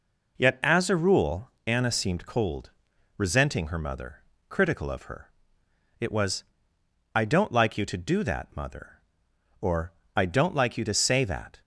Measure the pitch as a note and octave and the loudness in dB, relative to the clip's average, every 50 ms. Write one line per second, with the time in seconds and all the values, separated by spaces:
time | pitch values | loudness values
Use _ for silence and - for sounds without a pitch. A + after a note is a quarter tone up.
0 | _ _ _ _ _ _ _ - B2+ C3 B2+ - - C#3+ D#3+ F3+ F3+ - G3+ E3 | _ _ _ _ _ _ _ 2 2 2 2 2 0 2 2 2 4 2 0 2
1 | D#3+ F#3+ G3 C3+ E2+ D2 D2+ F2+ A#2+ _ _ _ _ A2+ A#2 B2 B2+ A#2+ - - | 4 4 4 4 4 2 -2 -6 -8 _ _ _ _ -2 0 0 0 0 -2 -2
2 | - G2 F2 F2 - - - B2 A2 F2 C#2+ C2+ - - _ _ _ _ _ _ | -2 -2 -4 -4 -6 -4 -2 -2 -2 -2 -4 -6 -10 -14 _ _ _ _ _ _
3 | _ _ _ - G2+ F2 E2+ C3 C#3+ D3 - G#2+ D#2+ D2 E2+ E2 D#2 D2 C2 B1 | _ _ _ -4 -2 2 4 2 2 2 0 -4 -4 -4 -6 -6 -6 -6 -8 -8
4 | B1+ B1 - _ _ _ _ _ _ _ - - F#3+ - C3 - - C#2+ - - | -10 -14 -16 _ _ _ _ _ _ _ -2 0 0 0 0 -4 -4 -6 -6 -8
5 | - - - - - _ _ _ _ _ _ _ _ _ _ _ _ _ _ _ | -8 -14 -14 -16 -16 _ _ _ _ _ _ _ _ _ _ _ _ _ _ _
6 | A#2+ - - G#2+ G2+ F#2+ - - _ _ _ _ _ _ _ _ _ _ _ _ | -6 -4 0 0 0 0 -2 -6 _ _ _ _ _ _ _ _ _ _ _ _
7 | _ _ _ A2+ A2+ G#2+ C3+ F3+ G#3+ - A2+ A#2 A2+ A2 - - G2+ - - F#2 | _ _ _ 0 2 4 4 4 4 4 4 4 4 4 2 -4 -4 -4 -4 -8
8 | E2+ - E3+ G#3 G3+ A#2+ D2 B1+ D2 _ _ - C#2+ C2+ - - - - - _ | -2 -2 -2 0 0 -2 -4 -4 -6 _ _ -8 -8 -8 -10 -14 -16 -16 -20 _
9 | _ _ _ _ _ _ _ _ _ _ _ _ - F#2 E2+ E2 E2 F2 _ _ | _ _ _ _ _ _ _ _ _ _ _ _ 0 0 0 0 -2 -6 _ _
10 | _ _ _ G#2+ F#2+ F2+ E2+ C3 D3+ F3+ - C#3+ B2+ A#2 - B2 A2+ A2+ G2 - | _ _ _ -2 -2 2 2 2 2 2 2 0 0 0 -2 -4 -4 -2 0 0
11 | - - B2+ C3+ C3 G2 D#2 A#1+ A1 - - - _ | 2 2 2 2 0 0 -4 -8 -8 -14 -20 -20 _